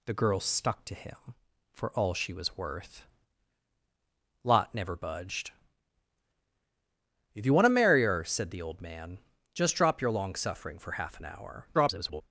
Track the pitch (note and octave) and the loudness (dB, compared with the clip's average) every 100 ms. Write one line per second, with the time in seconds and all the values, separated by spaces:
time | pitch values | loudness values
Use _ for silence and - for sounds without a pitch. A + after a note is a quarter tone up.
0 | - G#2+ A2+ F#2+ - - B2 - - - | -6 0 2 2 0 -2 -2 -4 -10 -12
1 | - - - - _ _ _ - - - | -12 -14 -18 -20 _ _ _ -6 -4 2
2 | F#2+ E2+ - F#2 - - E2+ D2+ - - | 2 0 -4 -4 -8 -6 -6 -6 -10 -20
3 | - _ _ _ _ _ _ _ _ _ | -20 _ _ _ _ _ _ _ _ _
4 | _ _ _ _ B2 A#2 - A2+ F2+ F2 | _ _ _ _ 4 4 4 -6 -6 -6
5 | E2 D#2+ F#2 - - _ _ _ _ _ | -6 -6 -6 -8 -8 _ _ _ _ _
6 | _ _ _ _ _ _ _ _ _ _ | _ _ _ _ _ _ _ _ _ _
7 | _ _ _ G#2+ A#2+ D3 A#3+ B3 A3 C#3+ | _ _ _ -4 4 6 6 6 6 6
8 | A2 F2 E2+ - F#2+ F2+ E2 E2 F2 E2 | 6 2 -2 -4 -4 -6 -8 -8 -12 -10
9 | E2+ F#2 _ _ _ - E3+ - E3 - | -12 -14 _ _ _ -2 0 4 2 2
10 | B2+ A2 G2 F2+ - E2+ D#2+ D#2 - - | 0 0 -2 -4 -4 -6 -10 -10 -8 -6
11 | E2 - D2+ - - - - D#3+ D3 - | -8 -8 -12 -12 -12 -14 -2 2 2 0
12 | - D#2 _ | -8 -10 _